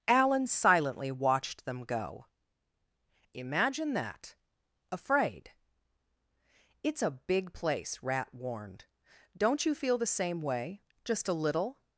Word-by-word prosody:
Alan 265 +2 +6
silently 140 - +4
watched 135 0 0
them 125 -1 -7
go. 115 -2 -6 1.1
"Imagine 265 - 0
that. - - -6 0.6
Afraid!" 280 +1 0 1.3
"It's 305 0 -2
a - - +1
big 185 +7 -2
place," 155 -4 -3
Rat 130 0 -2
warned. 115 -6 -10 0.5
"Don't 250 +9 +2
you 310 -2 +2
feel 255 -5 +1
the 235 - -1
same 175 -4 0
way? 150 - -4 0.2
Just 225 -4 -1
a - - +3
little?" 165 - -1
170 Hz, 115 wpm, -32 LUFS, -, 1.3 s, Alan